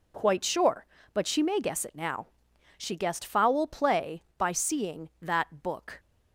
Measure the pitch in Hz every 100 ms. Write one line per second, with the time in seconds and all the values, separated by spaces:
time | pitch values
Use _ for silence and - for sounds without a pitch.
0 | _ - 214 190 - 349 339 - - _
1 | - - - - 311 403 - - - 147
2 | 165 135 - _ _ _ _ _ - 175
3 | 175 170 - 208 226 277 311 - 285 185
4 | 151 160 _ _ 180 175 - 302 190 160
5 | 160 _ 175 170 - 151 180 147 - -
6 | _ _ _